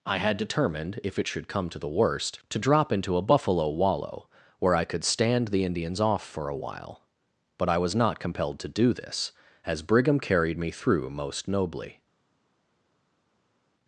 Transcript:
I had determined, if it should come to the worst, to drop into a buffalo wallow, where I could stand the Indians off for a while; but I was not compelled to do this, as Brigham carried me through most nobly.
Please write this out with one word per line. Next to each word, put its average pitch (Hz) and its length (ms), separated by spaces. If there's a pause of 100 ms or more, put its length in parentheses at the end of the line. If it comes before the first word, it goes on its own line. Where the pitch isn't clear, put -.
I 98 120
had 104 200
determined, 98 640
if 98 160
it - 80
should - 200
come 92 220
to - 100
the 76 100
worst, 80 500 (100)
to 113 100
drop 147 320
into 95 260
a 90 40
buffalo 95 480
wallow, 85 580 (300)
where 92 160
I 85 120
could 82 180
stand 120 460
the 98 140
Indians 87 380
off 107 240
for 73 240
a 71 60
while; - 480 (560)
but 90 100
I 85 80
was 90 160
not 110 260
compelled 80 420
to - 60
do 107 260
this, - 380 (320)
as 78 200
Brigham 131 360
carried 82 400
me 85 140
through 73 380
most 71 400
nobly. 87 500 (1900)